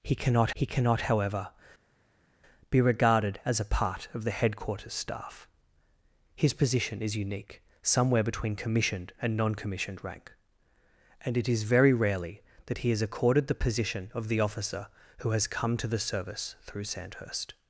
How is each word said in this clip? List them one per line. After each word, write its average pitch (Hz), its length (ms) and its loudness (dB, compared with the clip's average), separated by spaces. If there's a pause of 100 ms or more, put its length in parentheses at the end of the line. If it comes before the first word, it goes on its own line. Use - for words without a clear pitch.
He - 120 0
cannot 117 380 2
he - 120 -2
cannot, 120 360 0
however, 101 500 -2 (1200)
be 127 120 6
regarded 113 640 4
as 120 160 0
a 104 60 -2
part - 480 -2
of 110 100 -6
the 110 80 0
headquarters - 640 -2
staff; - 540 -10 (880)
his - 180 2
position 117 480 0
is 107 140 -2
unique, 101 460 -6 (200)
somewhere 123 400 4
between 107 340 -2
commissioned 107 680 -2
and 113 140 0
non 110 180 2
commissioned 95 500 -6
rank, - 280 -12 (920)
and 123 160 -2
it 117 100 0
is 113 140 2
very 127 320 6
rarely 98 480 0 (240)
that 120 120 -4
he 123 120 0
is 110 100 2
accorded 123 480 2
the - 60 0
position 107 580 -2
of 92 160 -6
the 110 120 2
officer 104 480 -2 (320)
who 117 100 -2
has 110 180 0
come 117 300 -2
to 117 100 -4
the 107 120 0
service - 600 -6
through - 240 -10
Sandhurst. - 680 -10 (160)